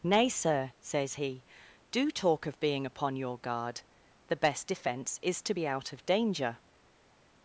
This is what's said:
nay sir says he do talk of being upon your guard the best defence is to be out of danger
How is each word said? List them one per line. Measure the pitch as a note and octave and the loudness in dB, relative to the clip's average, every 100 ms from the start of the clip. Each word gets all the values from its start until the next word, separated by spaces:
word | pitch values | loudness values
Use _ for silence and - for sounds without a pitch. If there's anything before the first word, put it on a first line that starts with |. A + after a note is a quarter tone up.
nay | E3+ G#3 B3+ | 4 4 4
sir | - E3 C#3+ C3 - | 2 2 2 0 -8
says | - D3 C#3 | -4 -2 -2
he | - C#3 C3 - - - - _ | -4 -4 -6 -14 -20 -20 -20 _
do | A#3+ C#4+ | -2 0
talk | - F#3 D#3 D#3+ | 2 2 2 -2
of | - | -2
being | D3+ C#3 C3+ | 0 0 -4
upon | - C#3 C3+ | -2 -2 0
your | B2+ B2 | -4 -6
guard | B2+ A#2+ A#2+ - - _ _ _ - | -4 -4 -4 -8 -16 _ _ _ -4
the | D#3+ | 2
best | D#3 C3+ - | 2 2 -4
defence | F#3 - B2 C3+ - | -2 -2 -2 -6 -4
is | E3+ F3 | -4 -2
to | - | -2
be | F3+ | -2
out | D3+ C3+ - | 0 -2 -6
of | C3+ | -10
danger | - G3 A3+ D#3+ B2+ A#2 _ _ _ _ _ _ _ _ | 2 4 4 2 -2 -4 _ _ _ _ _ _ _ _